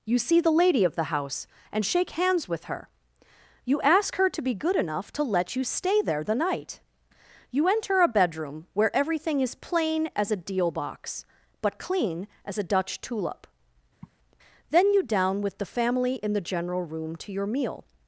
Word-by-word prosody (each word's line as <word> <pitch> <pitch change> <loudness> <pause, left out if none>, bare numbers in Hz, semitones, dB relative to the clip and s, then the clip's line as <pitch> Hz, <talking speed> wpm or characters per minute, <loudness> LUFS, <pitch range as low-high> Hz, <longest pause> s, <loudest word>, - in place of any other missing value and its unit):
You 235 +3 +2
see 335 +8 +5
the 330 -1 +4
lady 330 - +5
of 175 - +1
the 165 - 0
house 145 -4 -3 0.2
and 215 0 -1
shake 355 - +1
hands 360 - +1
with 170 -2 -4
her; - - -8 0.8
you 280 +4 +2
ask 375 +8 +5
her 380 0 +3
to - - -5
be 255 -2 -1
good 335 - 0
enough 165 - -2
to 295 - -3
let 180 -9 0
you 260 - 0
stay 390 +10 +3
there 150 - -2
the 215 - 0
night; 325 +11 -2 0.7
you 290 +7 +2
enter 390 -2 +3
a 350 - +8
bedroom, 160 - 0
where 210 +2 +3
everything 315 -1 +1
is 255 -2 +1
plain 315 -2 -1
as 210 +1 0
a 205 -4 -1
deal 180 -1 -1
box, - - -6 0.4
but - - -1
clean 200 - -2 0.2
as 200 +1 -3
a 205 - 0
Dutch 190 0 0
tulip. 215 -7 -5 1.2
Then 365 +7 +5
you 400 -1 +5
down 195 -3 +1
with 200 -1 -3
the 200 - -4
family 250 +3 0
in 210 -3 -3
the 205 - 0
general 180 +1 -3
room 160 0 -7
to 200 - -10
your 200 +1 -2
meal. 245 +2 -3
225 Hz, 190 wpm, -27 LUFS, -, 1.2 s, a